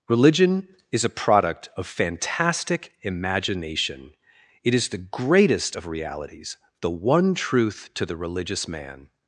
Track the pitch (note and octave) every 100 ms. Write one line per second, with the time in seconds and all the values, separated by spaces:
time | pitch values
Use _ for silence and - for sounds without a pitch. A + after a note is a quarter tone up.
0 | - A#2+ C#3 D#3 F#3 F#3+ F#3 _ _ A#2
1 | A2+ - - G#2 E2+ E2 - - F#2 -
2 | F2 E2+ - - E3+ E3 - E3+ - _
3 | G2+ F2+ F#2 F#2+ F#2+ F#2 D#2+ D#2 - C2+
4 | C2+ _ _ _ _ _ A#2+ B2 - G2
5 | F2+ - B2+ F#3 G3+ F#2+ - - E2+ D#2+
6 | D#2 D2 C#2+ D2+ - - _ _ F2 F2
7 | G#2 D#3 F#3+ F3+ - B2+ A2 F#2+ - -
8 | F2+ E2 E2+ F2+ F2+ G2 - E2 C#2 C#2
9 | C#2 _